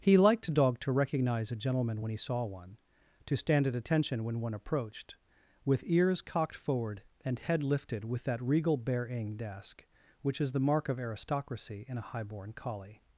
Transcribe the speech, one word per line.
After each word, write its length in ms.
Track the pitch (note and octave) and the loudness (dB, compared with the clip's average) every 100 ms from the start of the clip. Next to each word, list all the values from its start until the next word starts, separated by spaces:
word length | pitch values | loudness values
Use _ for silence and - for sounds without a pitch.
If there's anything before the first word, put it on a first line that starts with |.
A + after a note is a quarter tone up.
He 160 | - F#3+ | 8 8
liked 300 | G3 A3+ - | 8 6 0
a 20 | |
dog 280 | D3 C3+ B2 | 4 4 4
to 100 | - | 0
recognize 600 | C3 C#3 C#3 B2+ A#2 A2 | 2 2 2 2 2 -2
a 40 | |
gentleman 460 | A2+ B2+ B2+ A#2+ G#2+ | -2 0 0 0 -2
when 100 | A2 | -4
he 80 | G#2+ | -4
saw 280 | - B2 | -4 -4
one, 320 | A2+ F#2+ F2+ G#2+ _ _ _ _ - | -4 -8 -14 -20 _ _ _ _ -2
to 100 | C3+ | -2
stand 300 | - D3 C#3 | 2 4 4
at 80 | |
attention 480 | A#2+ - D#3+ D3+ A#2+ | -2 0 0 2 -2
when 180 | A2+ A#2 | -2 -4
one 140 | A#2 | -4
approached, 600 | G#2+ - D3+ A2 - - - _ _ _ _ | -6 -2 -2 -2 -12 -20 -20 _ _ _ _
with 180 | - C3+ | 0 0
ears 380 | - E3+ F#3 F3+ | 4 4 4 0
cocked 320 | - E3+ D#3+ | -2 -2 -2
forward 480 | - - C3 A2 G2+ - _ | -4 -2 -2 -2 -8 -12 _
and 140 | B2+ B2 | -6 -4
head 260 | - E3 | -2 -2
lifted 420 | C#3 C#3+ - A2 | 0 -2 -2 -6
with 180 | A2+ B2 | -4 -4
that 180 | - A#2+ | -2 -4
regal 360 | B2 D#3 D#3+ C#3+ | 2 2 2 0
bearing 600 | A#2 B2 A#2+ B2 G#2+ G#2+ | 0 -2 -2 -4 -6 -6
desk 480 | A2+ G2 - - _ _ _ _ | -8 -10 -14 -20 _ _ _ _
which 200 | C#3 C3 | -4 -2
is 100 | C#3+ | -2
the 80 | C3 | 2
mark 300 | C#3 D3+ - | 2 2 0
of 100 | B2+ | -4
aristocracy 840 | A#2+ A2 - C#3+ - B2 - G2+ A2 | -6 -8 -4 -4 -4 -10 -10 -12 -8
in 100 | B2 | -8
a 40 | |
high 220 | G#2+ A#2 | -6 -8
born 300 | G#2 G#2+ G2 | -8 -10 -10
collie. 480 | - C3 G#2 F#2+ A2 _ | -10 -8 -8 -12 -20 _